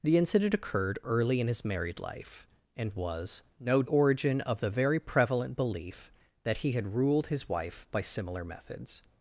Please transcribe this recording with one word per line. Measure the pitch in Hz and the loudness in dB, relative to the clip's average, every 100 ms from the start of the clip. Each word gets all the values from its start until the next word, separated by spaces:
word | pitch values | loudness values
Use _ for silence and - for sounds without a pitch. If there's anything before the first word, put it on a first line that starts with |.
The | 151 170 | 4 4
incident | 175 208 208 | 6 4 2
occurred | 202 - 101 95 101 | 0 -2 -2 -2 -4
early | 131 117 117 131 | 0 0 2 2
in | 117 | 0
his | 117 | 0
married | 107 92 85 - | -2 -2 -4 -6
life, | 92 - - - - _ _ | -8 -10 -14 -18 -20 _ _
and | - 113 | -6 -6
was, | 98 87 82 92 - _ _ | -4 -4 -4 -4 -6 _ _
no | 123 135 135 | 2 2 4
origin | 147 143 131 143 135 | 4 4 4 0 0
of | - 113 | -2 -2
the | 107 | 0
very | 110 135 160 | 0 0 0
prevalent | - 147 117 127 127 | 0 2 4 2 -2
belief | 131 127 92 87 - - _ _ _ | -2 -2 -2 -8 -14 -20 _ _ _
that | 113 110 | -4 0
he | 147 | 0
had | 120 98 | 0 -2
ruled | 110 139 147 147 | 0 2 2 0
his | 143 - | -4 -2
wife | 87 82 - - | -4 -4 -10 -4
by | 107 | 0
similar | - - 92 90 | 2 2 0 -6
methods. | 87 82 - - - - _ _ | -8 -12 -12 -10 -8 -10 _ _